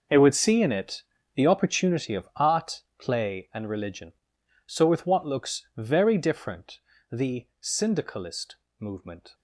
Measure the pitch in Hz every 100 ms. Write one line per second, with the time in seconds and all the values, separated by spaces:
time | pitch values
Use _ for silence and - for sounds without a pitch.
0 | _ 147 143 - - 226 185 98 - -
1 | _ _ _ - 143 190 185 - 185 165
2 | - 98 - - 147 160 - - _ _
3 | - 120 104 95 - 110 107 107 101 92
4 | 82 _ _ _ _ _ - - 165 165
5 | 170 185 151 135 - - _ - 110 156
6 | 214 214 160 147 - 87 - - _ _
7 | _ 117 131 123 _ _ - - 220 180
8 | - 107 90 - - - _ _ 107 95
9 | - 90 - _